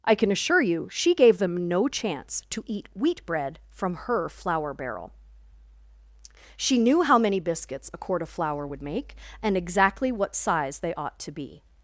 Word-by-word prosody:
I 220 - +6
can 215 -1 +2
assure 345 - +4
you 170 -2 0
she 345 +1 +3
gave 245 - +8
them 175 -2 -1
no 180 +8 +2
chance - - -3
to 225 - -5
eat 210 -3 -8
wheat 320 - -1
bread 155 -3 -4
from 185 -2 -4
her 235 +7 -3
flour 160 -6 -3
barrel. - - -9 1.4
She 260 - +2
knew 255 +9 +5
how 245 - +7
many 210 -4 +2
biscuits 165 -6 -3
a - - -11
quart 180 0 -3
of 165 - -7
flour 150 -4 -4
would 140 -1 -11
make, 155 - -7 0.3
and 210 -3 +1
exactly 195 +7 +2
what 200 -4 -2
size 145 -4 +2
they 170 -2 -4
ought - - -8
to - - -7
be. - - -13
190 Hz, 180 wpm, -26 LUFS, 165-230 Hz, 1.4 s, gave